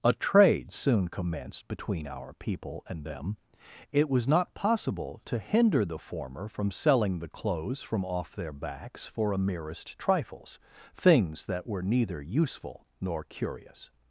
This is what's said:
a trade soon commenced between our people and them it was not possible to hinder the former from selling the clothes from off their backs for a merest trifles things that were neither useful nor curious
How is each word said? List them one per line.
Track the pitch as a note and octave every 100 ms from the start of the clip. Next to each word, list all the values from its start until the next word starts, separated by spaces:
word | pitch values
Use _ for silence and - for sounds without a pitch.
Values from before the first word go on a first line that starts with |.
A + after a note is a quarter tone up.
a | A3+
trade | - - G3 F#3+ E2 B1
soon | - C#3 A2+ F2+
commenced | - F2 D#2+ - - _
between | G2+ - F2 D2+
our | C3 C3
people | - - F#2 - - -
and | E2+
them | D2 - F2+ G#2+ _ _ - - -
it | C#3 D3+
was | C3 A#2
not | D#3+ F3+
possible | - G#3 A3+ - F2 C#2+ C#2
to | - A#2
hinder | - G#3+ A#3 D3+
the | F#2 D#2+
former | - E2+ C#2 C2+ G#2
from | - G2+
selling | - D#3 C3 G#2 F2+
the | E2
clothes | - A2 E2+ E2+ C3+
from | - G#2
off | F#2 F2+ E2+
their | - E2
backs | C#2+ D2+ C#2+ G2 -
for | - - G#2+
a | G2
merest | F#2+ E2+ D#2 D#2 - -
trifles | - F#3 - C#2 - - _ - -
things | - F3+ D3+ E2+ D#2
that | - F2+ G2+
were | G2
neither | F#2 B2 G#2 D#2+
useful | D2 A#2+ D#3+ - C#2+ - _ _
nor | F#2+ E2
curious | - - F#2+ B1+ - - - _ _